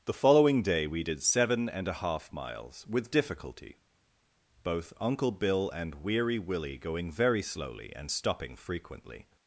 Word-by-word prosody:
The -, -, -4 dB
following 140 Hz, -2 st, +8 dB
day 80 Hz, -6 st, +2 dB
we 80 Hz, +2 st, -4 dB
did 80 Hz, -4 st, -4 dB
seven 120 Hz, -, +4 dB
and 95 Hz, -3 st, -6 dB
a 95 Hz, -, -1 dB
half 75 Hz, -, -5 dB
miles -, -, -11 dB
with 120 Hz, +1 st, -2 dB
difficulty, 150 Hz, -1 st, -2 dB, 0.8 s
both 85 Hz, -1 st, -4 dB
Uncle 130 Hz, +2 st, 0 dB
Bill 95 Hz, -1 st, 0 dB
and 80 Hz, -4 st, -8 dB
Weary 115 Hz, +3 st, +1 dB
Willie 85 Hz, -8 st, -5 dB
going 85 Hz, +5 st, -5 dB
very 115 Hz, +5 st, +3 dB
slowly -, -, -8 dB
and 75 Hz, +3 st, -6 dB
stopping -, -, -2 dB
frequently. 85 Hz, -3 st, -11 dB
95 Hz, 150 wpm, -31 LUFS, 80-120 Hz, 0.8 s, following